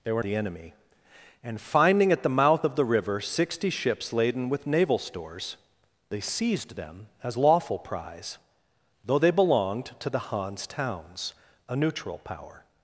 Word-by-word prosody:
They 115 - -3
were 115 +1 0
the 100 -1 -3
enemy, 85 -6 -6 0.7
and 115 -2 -9
finding 185 - +5
at 165 - +3
the - - +2
mouth 145 +4 +5
of 155 - 0
the 145 - +3
river 105 -4 0
sixty 170 - -1
ships 160 - -2
laden 120 +2 0
with 140 +1 -3
naval 160 +6 +3
stores, - - -9 0.5
they 105 - -5
seized 190 - -2
them 90 +7 -13 0.2
as 120 0 -6
lawful 155 +5 +4
prize; - - -10 0.7
though 135 +3 +2
they 170 +3 +6
belonged 130 - +2
to - - -4
the 130 - -1
Hanse 100 -2 -5
Towns, 95 - -6 0.3
a 125 - -5
neutral 155 +2 -2
power. - - -14
125 Hz, 160 wpm, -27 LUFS, 105-160 Hz, 0.7 s, they